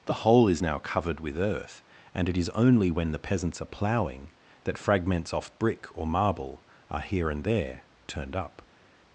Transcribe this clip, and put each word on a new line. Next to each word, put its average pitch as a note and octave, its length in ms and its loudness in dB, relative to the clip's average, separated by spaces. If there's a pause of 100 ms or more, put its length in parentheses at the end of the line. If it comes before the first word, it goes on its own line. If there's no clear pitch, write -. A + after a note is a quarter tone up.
The - 160 -2
whole A#2 260 8
is F2 160 4
now D#2 180 0
covered E2 400 -4
with D2+ 180 -6
earth, F#2 460 -4 (320)
and F2+ 140 0
it F2+ 80 0
is F2 140 0
only A2+ 380 6
when E2 220 -2
the D#2 160 -6
peasants F2+ 340 -2
are D#2+ 100 -10
ploughing, E2+ 600 -4 (320)
that F2+ 140 -4
fragments F2+ 560 2
off - 260 -6
brick A2 300 -2
or E2+ 160 -8
marble D#2 580 -2 (260)
are D2+ 120 -4
here E2 300 -2
and D2+ 120 -6
there F2 420 -4 (200)
turned C#2 300 -8
up. E2+ 260 -8 (540)